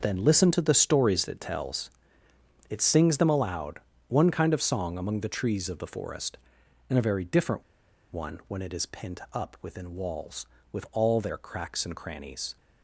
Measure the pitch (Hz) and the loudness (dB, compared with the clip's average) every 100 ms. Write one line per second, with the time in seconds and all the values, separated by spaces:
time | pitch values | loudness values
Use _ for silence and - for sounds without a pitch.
0 | 107 92 117 160 185 165 156 147 - 147 | -2 2 4 6 6 4 4 4 4 4
1 | 117 92 - - - 82 69 - - _ | 4 2 -2 -8 -6 -6 -4 -8 -10 _
2 | _ _ _ _ _ _ _ 107 - 160 | _ _ _ _ _ _ _ -2 4 6
3 | 165 143 165 147 104 90 73 - _ _ | 6 4 2 2 0 -4 -8 -12 _ _
4 | _ 135 175 - 160 156 - 113 87 87 | _ 4 4 4 2 2 0 -2 -2 -2
5 | 95 107 104 - 123 104 90 85 - - | -2 -2 -4 -2 0 0 -4 -8 -8 -8
6 | 90 76 - - _ _ _ _ _ 127 | -8 -8 -10 -10 _ _ _ _ _ 2
7 | 110 98 87 170 - 113 _ _ _ _ | 4 0 2 2 2 -4 _ _ _ _
8 | _ 87 76 80 _ 98 92 85 - - | _ -8 -8 -10 _ -8 -6 -6 -8 -8
9 | 95 90 - 123 - - 90 - 90 87 | -10 -10 -8 -8 -8 -10 -12 -10 -10 -6
10 | 92 78 76 - - _ _ 104 - 110 | -6 -6 -10 -14 -16 _ _ -10 -6 0
11 | 113 113 98 76 - - 85 - 85 82 | 2 2 0 -8 -8 -10 -8 -6 -6 -8
12 | - 78 69 65 - - _ _ | -10 -10 -12 -12 -12 -14 _ _